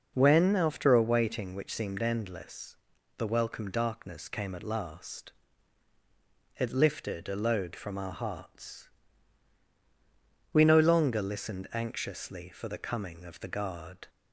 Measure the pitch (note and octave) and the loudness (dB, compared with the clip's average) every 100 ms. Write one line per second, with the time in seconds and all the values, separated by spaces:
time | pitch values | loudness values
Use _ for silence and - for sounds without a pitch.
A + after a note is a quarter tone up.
0 | _ B2+ C#3 D#3 F#3 G3+ D#3+ - C#3+ B2 | _ 4 6 8 6 4 0 2 6 6
1 | A2+ A#2+ A2+ - F#2+ F#2 - - G#2 G2 | 6 2 2 -2 -6 -6 -8 -6 -4 -2
2 | A#2 A#2 G2 F2 - - - _ _ _ | 0 0 -4 -10 -12 -16 -16 _ _ _
3 | _ - G#2+ A#2 A2+ - G2+ A#2 A#2 A2 | _ -6 -2 0 0 -4 -4 -2 -2 -4
4 | - E2 - - G2 F2+ F#2 A2 E2+ E2 | -12 -12 -10 -6 -6 -6 -4 -4 -4 -10
5 | - - - _ _ _ _ _ _ _ | -14 -16 -18 _ _ _ _ _ _ _
6 | _ _ _ _ _ - A#2+ C3 D3+ - | _ _ _ _ _ -4 -2 4 2 2
7 | - E2+ F#2 G2+ A2 A2+ F2 - G#2 G2 | -6 -6 -4 -2 0 0 -2 -8 -6 -4
8 | F#2+ F#2 A#2 E2 - _ - - - _ | -6 -4 -6 -6 -12 _ -18 -18 -20 _
9 | _ _ _ _ _ _ _ _ _ _ | _ _ _ _ _ _ _ _ _ _
10 | _ _ _ _ _ D#3 D#3 D#3+ D#3 E3+ | _ _ _ _ _ 6 8 8 6 4
11 | D3 G#2+ G2 G#2 - F#2+ F#2 A2+ A#2 - | 4 0 -2 -4 -4 -6 -4 -4 -4 -6
12 | - F2+ - F2+ F2 - A2 - - A#2 | -8 -8 -10 -12 -12 -10 -8 -8 -4 -4
13 | F#2+ E2 F2 - G2 G2+ G2+ F2 E2 F2+ | -4 -8 -14 -12 -8 -4 -4 -6 -12 -16
14 | - _ _ | -20 _ _